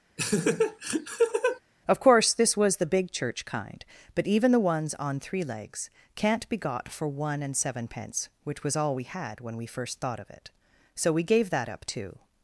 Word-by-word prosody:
Of - - +4
course 235 -3 +9
this 230 -2 +5
was 205 -3 +4
the 180 - 0
big 185 +2 +1
church - - -4
kind, - - -8 0.3
but 170 -1 0
even 220 +6 +5
the 245 - +7
ones 160 -7 0
on 140 -1 -4
three 185 +6 -4
legs 110 -8 -8 0.2
can't 220 +2 +1
be 235 - -2
got - - -5
for 155 - -5
one 145 0 -3
and 135 -1 -6
sevenpence, 120 -4 -3
which 145 0 -8
was 145 -1 0
all 150 -3 0
we 130 - -5
had 125 -6 -9
when 115 -1 -9
we 115 0 -8
first 125 +1 -7
thought 125 -5 -4
of 100 - -15
it. - - -19 0.5
So 170 - +2
we 165 +2 +1
gave 225 +2 +3
that 135 -8 -1
up 105 - -12
too. - - -8
150 Hz, 190 wpm, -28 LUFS, 130-190 Hz, 0.5 s, course